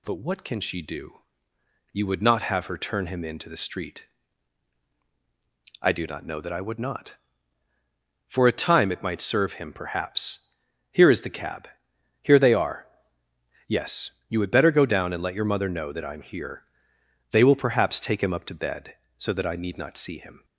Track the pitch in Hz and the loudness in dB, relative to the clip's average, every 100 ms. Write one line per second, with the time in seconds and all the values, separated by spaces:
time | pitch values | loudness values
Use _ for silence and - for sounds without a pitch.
0 | - 90 131 190 - 113 - 92 78 78 | -8 -8 -6 -8 -6 -6 -4 -8 -8 -10
1 | 69 - _ _ _ _ _ _ _ 101 | -10 -20 _ _ _ _ _ _ _ -4
2 | 98 92 113 113 - 95 - 87 - 104 | -2 2 2 2 0 -4 -4 -8 -6 -4
3 | 90 90 80 78 - 80 - - 78 - | -4 -6 -6 -8 -10 -8 -6 -6 -10 -14
4 | - _ _ _ _ _ _ _ _ _ | -20 _ _ _ _ _ _ _ _ _
5 | _ _ _ _ _ _ - - 92 85 | _ _ _ _ _ _ -20 -2 -2 -2
6 | 78 76 85 78 85 85 98 110 127 127 | -4 -8 -8 -8 -6 -6 -6 -6 -6 -8
7 | - - _ _ _ _ _ _ _ _ | -14 -20 _ _ _ _ _ _ _ _
8 | _ _ _ 131 123 117 - 170 98 90 | _ _ _ 4 4 4 4 4 4 0
9 | 92 87 - 110 98 - 80 - 78 92 | -4 -2 -2 0 -2 -4 -14 -12 -8 -6
10 | 85 - - - _ _ _ _ _ - | -4 -2 -2 -4 _ _ _ _ _ 6
11 | 175 113 - - 78 - - _ _ _ | 6 6 0 -8 -10 -10 -16 _ _ _
12 | _ _ - 143 131 104 76 - - _ | _ _ 6 6 8 4 0 -6 -16 _
13 | _ _ _ _ _ _ _ 101 - - | _ _ _ _ _ _ _ -2 -2 -6
14 | - _ _ 113 98 123 160 151 135 101 | -8 _ _ -2 2 4 6 4 4 2
15 | 90 87 90 95 107 101 98 85 76 76 | 0 -2 -4 -2 -2 0 -2 -4 -6 -6
16 | 76 76 - 92 69 69 _ _ _ _ | -8 -12 -12 -10 -10 -12 _ _ _ _
17 | _ _ _ 110 127 139 120 120 101 - | _ _ _ 6 6 6 2 2 2 0
18 | - 107 95 92 - 82 76 73 - - | -2 -2 0 -2 -6 -8 -6 -6 -14 -20
19 | _ _ - 92 90 87 90 87 78 - | _ _ -4 -2 -4 -4 -6 -8 -8 -6
20 | - 80 - - _ | -6 -8 -14 -20 _